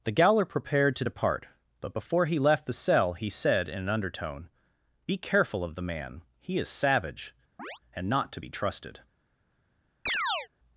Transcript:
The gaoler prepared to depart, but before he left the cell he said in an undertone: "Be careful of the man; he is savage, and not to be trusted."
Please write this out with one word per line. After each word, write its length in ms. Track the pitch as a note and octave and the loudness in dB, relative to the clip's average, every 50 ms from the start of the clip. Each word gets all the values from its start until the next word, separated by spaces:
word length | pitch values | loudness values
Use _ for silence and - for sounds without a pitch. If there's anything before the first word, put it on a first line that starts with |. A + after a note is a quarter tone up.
| _ | _
The 80 | A2 | 0
gaoler 340 | G#2 D#3 E3 G3 A3 A3 F#3 | 4 6 6 6 6 4 2
prepared 500 | - - C#3+ - - D3 C#3+ C#3 C#3 C3 | 0 -2 -6 -2 0 2 4 4 4 2
to 100 | - B2+ | 2 -2
depart, 440 | A#2+ - - - F#2+ C#2+ - - - _ _ _ _ _ _ | -4 -2 0 0 0 0 0 -6 -14 _ _ _ _ _ _
but 120 | - - - | -10 -8 -8
before 320 | A2 - - E3 F3 F3 | -8 -4 0 0 2 2
he 140 | D3 E3+ D3 | 2 2 4
left 280 | C3+ D3 D3+ C#3+ - | 4 4 4 4 0
the 80 | - A#2 | -6 -4
cell 400 | - - - E3+ B2+ G2 F2+ F2 | -2 2 4 4 4 4 2 0
he 160 | F2+ G#2+ G#2 | -4 -4 -4
said 380 | - - - D3 A#2+ G2 F2 | -2 0 2 2 2 2 0
in 120 | - D2+ G2 | -2 -4 -4
an 100 | F#2+ F#2+ | -2 0
undertone: 600 | G#2+ A2 F#2+ F2+ - - F2+ D#2 C#2+ C#2+ F2 - _ _ _ _ _ _ _ _ _ _ _ | 0 0 0 -4 -6 -6 -8 -8 -8 -10 -14 -18 _ _ _ _ _ _ _ _ _ _ _
"Be 120 | - F#3+ | -4 -4
careful 460 | F#3+ - - - G3+ F#3 - - F#2+ F2 | -4 -2 0 2 2 2 2 -2 -4 -4
of 120 | E2 D#2+ | -4 -4
the 60 | F2+ | -6
man; 400 | F2+ F2 E2+ D#2 C#2 B1+ B1+ E2 - _ _ _ | -4 -4 -4 -6 -6 -8 -12 -14 -18 _ _ _
he 200 | _ - F#3 E3+ | _ -4 -4 -2
is 100 | G2 - | -2 -2
savage, 640 | - - D3 C#3 C3+ B2 F2+ D2+ A#1 - - - _ _ _ _ _ - - - - - _ _ | -2 0 2 2 2 2 0 -4 -10 -10 -16 -16 _ _ _ _ _ -16 -14 -14 -14 -16 _ _
and 160 | _ F2+ F#2 G2 | _ -6 -4 -2
not 240 | B2+ C#3 - - | -2 -2 -2 -4
to 80 | - - | -10 -12
be 100 | - B1 | -12 -12
trusted." 520 | - - G#2 G2 - - - C2+ - - - _ _ _ _ _ _ _ _ _ _ _ _ _ _ _ _ _ _ _ _ - - - C6+ A#5 G5+ - B4+ - _ _ _ _ _ | -8 -4 -4 -4 -4 -4 -12 -12 -16 -16 -20 _ _ _ _ _ _ _ _ _ _ _ _ _ _ _ _ _ _ _ _ -2 0 0 0 0 0 -2 -4 -12 _ _ _ _ _